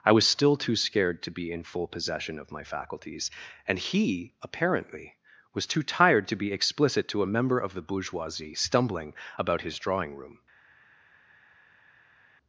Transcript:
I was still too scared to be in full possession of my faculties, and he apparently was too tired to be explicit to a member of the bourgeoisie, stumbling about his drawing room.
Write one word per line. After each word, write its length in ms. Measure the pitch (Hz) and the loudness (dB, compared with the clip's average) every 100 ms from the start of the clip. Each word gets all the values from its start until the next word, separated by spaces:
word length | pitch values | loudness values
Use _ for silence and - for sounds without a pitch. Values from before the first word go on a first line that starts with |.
I 80 | 107 | 8
was 160 | 110 - | 8 6
still 280 | - 143 | 4 4
too 200 | 143 - | 4 2
scared 460 | 113 - 107 90 87 | 0 2 2 2 0
to 80 | - | -8
be 200 | 87 85 | -6 -6
in 120 | 85 | -6
full 240 | 87 90 85 | -6 -6 -6
possession 520 | 87 82 78 - 78 | -6 -6 -6 -6 -10
of 120 | 71 | -10
my 120 | 76 | -12
faculties, 680 | 71 73 - - - 76 - - - - - | -8 -8 -8 -12 -10 -8 -8 -10 -18 -8 -2
and 100 | 95 | -2
he 560 | - 190 202 90 87 _ | 0 2 2 0 -6 _
apparently 760 | - - 175 147 - 76 - _ _ - _ | -14 -2 0 0 -2 -14 -14 _ _ -20 _
was 140 | 101 - | -6 -2
too 160 | 156 | -2
tired 440 | 139 - 175 120 101 | -2 4 6 6 2
to 60 | |
be 160 | 101 101 | -2 -2
explicit 560 | 98 - - 143 - - | 0 -2 2 2 2 0
to 120 | 104 | 0
a 60 | 95 | 2
member 320 | 110 127 127 | 2 2 0
of 140 | 98 | 0
the 80 | 92 | -6
bourgeoisie, 760 | 80 98 92 87 80 - 78 | -4 -4 -2 -6 -6 -8 -10
stumbling 580 | 76 - 123 123 87 76 - - - | -4 2 4 4 0 -6 -14 -14 -4
about 240 | 92 85 | 0 0
his 160 | 85 78 | -2 -6
drawing 360 | 101 95 78 | -2 -2 -2
room. 260 | 69 65 - _ _ _ _ _ _ _ _ _ - _ _ _ _ _ _ _ _ _ _ | -8 -16 -20 _ _ _ _ _ _ _ _ _ -20 _ _ _ _ _ _ _ _ _ _